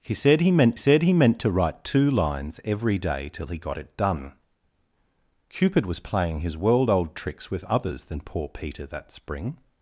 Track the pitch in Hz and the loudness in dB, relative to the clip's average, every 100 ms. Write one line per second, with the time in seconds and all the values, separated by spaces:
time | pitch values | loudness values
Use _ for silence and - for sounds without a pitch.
0 | - 107 139 156 175 175 117 - - 151 | -6 0 4 4 4 6 4 4 4 4
1 | 170 180 120 113 113 90 85 - - 139 | 6 6 4 4 0 2 0 -2 -2 2
2 | 143 123 78 69 73 - 107 104 113 98 | 2 2 0 -2 -8 -10 -6 -2 0 0
3 | 87 69 71 - 76 82 78 69 69 - | -2 -4 -6 -10 -8 -8 -8 -8 -10 -4
4 | 98 80 67 _ _ _ _ _ _ _ | -2 -2 -8 _ _ _ _ _ _ _
5 | _ _ _ _ _ - 185 180 92 85 | _ _ _ _ _ 0 2 2 0 -6
6 | - 101 87 78 82 78 101 123 123 95 | -4 -2 -2 -2 -4 -2 2 2 2 2
7 | 85 - - - - 92 - 117 92 65 | 0 -6 -10 -10 -8 -8 -4 -4 -4 -10
8 | - 71 - 87 73 - 78 - 71 73 | -10 -12 -8 -8 -8 -10 -12 -10 -12 -12
9 | - - - 71 104 165 _ _ | -14 -18 -12 -8 -8 -12 _ _